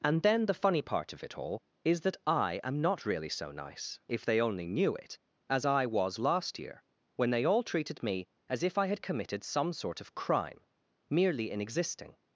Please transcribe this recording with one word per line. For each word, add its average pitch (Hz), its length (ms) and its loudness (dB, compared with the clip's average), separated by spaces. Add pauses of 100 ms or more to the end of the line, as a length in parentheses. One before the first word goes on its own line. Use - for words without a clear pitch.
"And 156 200 4
then 220 220 4
the 196 80 2
funny 180 280 2
part 90 320 -2
of 73 100 -10
it - 140 -10
all 80 240 -4 (220)
is 165 180 2
that 190 240 0
I 107 380 2
am 139 180 -2
not 175 240 0
really 80 240 0
so 73 220 -6
nice, 71 560 -10
if 117 180 -4
they 113 160 4
only 101 240 0
knew 113 300 0
it, - 220 -14 (320)
as 135 160 0
I 139 200 4
was 101 340 0
last 156 400 0
year, - 220 -10 (340)
when 123 140 2
they 120 160 2
all 208 180 4
treated 156 380 -2
me 95 240 -2 (240)
as 127 140 0
if 180 140 0
I 196 100 2
had 190 140 -2
committed 101 420 -4
some 160 300 -2
sort - 280 -6
of - 140 -16
crime, 98 460 -2 (480)
merely 147 420 2
in 104 100 -2
existing." 113 540 -4 (200)